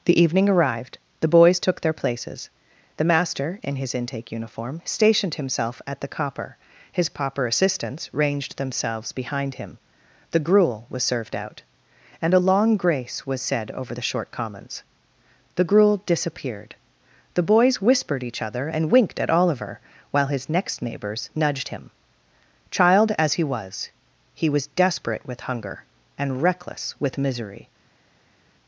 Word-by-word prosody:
The 175 - +5
evening 180 +4 +5
arrived; 135 - +1 0.2
the 160 - +2
boys 170 +2 +8
took 185 0 -1
their 160 -1 +1
places. 120 -6 -5 0.5
The - - +1
master, 165 +1 +1
in 140 +1 -4
his 135 -2 -4
intake 120 -2 -6
uniform, 115 +6 -7
stationed 215 -6 +3
himself 130 -4 -3
at 140 -1 -8
the 140 - -4
copper; 140 -2 -6 0.3
his 175 -3 0
pauper 135 -2 -3
assistants 175 +3 0
ranged 145 -2 -1
themselves 115 -4 -3
behind 135 +1 -4
him; - - -11 0.5
the 165 - +3
gruel 155 - +3
was 130 -1 -3
served 120 -3 -1
out; - - -8 0.6
and 165 +2 +1
a 185 - +8
long 200 +4 +4
grace 145 -10 -1
was 130 -1 -3
said 125 -5 -2
over 130 -2 -7
the 120 0 -7
short 125 -2 -3
commons. 110 -4 -8 0.7
The 180 - +4
gruel 210 +3 +6
disappeared; 135 - -3 0.6
the 175 - +2
boys 230 +7 +5
whispered 200 - +2
each 120 -1 -6
other, 125 +6 -4
and 160 -1 -1
winked 250 -6 +5
at - - 0
Oliver; 170 -4 +1 0.3
while 140 -1 +3
his 135 -2 -3
next 175 +5 -1
neighbors 115 0 -6
nudged 145 -3 0
him. - - -11 0.8
Child 190 +5 +5
as 155 -2 +3
he 170 - +1
was, 120 -11 -5 0.4
he 160 - 0
was 145 -2 0
desperate 175 -11 0
with 125 -1 -8
hunger, 115 -6 -7 0.3
and 135 -2 -3
reckless 180 +2 -1
with 140 -1 -2
misery. 120 -7 -4
140 Hz, 150 wpm, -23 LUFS, 125-175 Hz, 0.8 s, boys